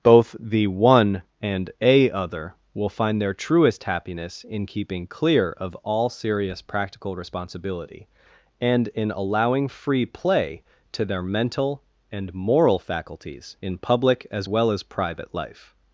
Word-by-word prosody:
Both 115 Hz, -1 st, +9 dB
the 110 Hz, -2 st, +1 dB
one 100 Hz, 0 st, +6 dB, 0.2 s
and 95 Hz, -3 st, -3 dB
a 130 Hz, 0 st, +7 dB
other 90 Hz, -3 st, -6 dB, 0.2 s
will 105 Hz, 0 st, -2 dB
find 110 Hz, +1 st, -1 dB
their 100 Hz, -1 st, -1 dB
truest 150 Hz, -, +3 dB
happiness 85 Hz, 0 st, -6 dB
in 105 Hz, -2 st, -5 dB
keeping 95 Hz, -3 st, -7 dB
clear 155 Hz, -, +2 dB
of 95 Hz, -2 st, -8 dB
all 110 Hz, +3 st, -1 dB
serious 100 Hz, -5 st, -3 dB
practical 100 Hz, -1 st, -5 dB
responsibility, 90 Hz, 0 st, -9 dB, 0.5 s
and 120 Hz, -2 st, +2 dB
in 110 Hz, -1 st, -2 dB
allowing 110 Hz, +7 st, +1 dB
free 130 Hz, -2 st, -1 dB
play -, -, -1 dB, 0.3 s
to -, -, -2 dB
their 95 Hz, -3 st, -4 dB
mental 125 Hz, +8 st, -2 dB, 0.3 s
and 95 Hz, -4 st, -8 dB
moral 95 Hz, +1 st, +4 dB
faculties -, -, -9 dB
in 95 Hz, -2 st, -6 dB
public 125 Hz, +3 st, +2 dB
as 100 Hz, -2 st, -5 dB
well 110 Hz, +3 st, +2 dB
as 100 Hz, -4 st, -2 dB
private -, -, -6 dB
life. -, -, -9 dB
105 Hz, 140 wpm, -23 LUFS, 95-115 Hz, 0.5 s, Both